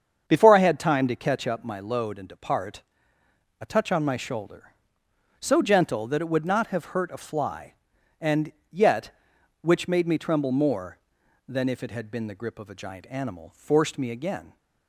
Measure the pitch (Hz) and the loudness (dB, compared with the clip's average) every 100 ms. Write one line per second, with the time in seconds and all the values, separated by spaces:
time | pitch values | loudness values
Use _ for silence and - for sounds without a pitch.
0 | _ _ _ 160 220 202 185 156 170 139 | _ _ _ 8 10 10 6 2 0 2
1 | 131 113 151 131 127 113 120 101 101 120 | 0 -2 -2 -2 -4 -6 -8 -10 -6 -4
2 | 110 101 92 90 - 131 95 - _ _ | -4 -8 -14 -16 -6 -6 -6 -14 _ _
3 | _ _ _ _ _ _ - 220 - 175 | _ _ _ _ _ _ -2 -2 0 -2
4 | 147 123 - 117 95 90 - _ _ _ | -2 -4 -8 -10 -10 -20 -20 _ _ _
5 | _ _ _ _ - 311 202 196 175 113 | _ _ _ _ 0 0 4 4 4 -2
6 | 113 147 165 160 156 208 220 180 - 185 | -4 -4 0 -2 0 -2 -2 -6 -4 -6
7 | 175 135 - 151 123 78 76 _ _ _ | -6 -10 -8 -6 -6 -8 -18 _ _ _
8 | _ _ 156 151 151 _ _ 165 208 110 | _ _ -2 0 -2 _ _ 2 4 2
9 | - _ _ _ _ _ 156 175 - 180 | -6 _ _ _ _ _ 0 2 2 0
10 | 165 156 - 156 139 131 147 104 90 - | 0 -2 0 -2 0 0 0 0 -8 -16
11 | _ _ _ _ - 127 131 120 123 110 | _ _ _ _ -8 -4 -4 -4 -8 -10
12 | 107 117 107 101 117 - 101 98 98 95 | -10 -8 -8 -8 -10 -10 -18 -14 -14 -14
13 | - 131 131 87 80 _ - 151 156 - | -12 -8 -8 -10 -18 _ 2 4 4 -4
14 | 123 117 165 139 85 _ _ _ | -8 -6 -8 -10 -14 _ _ _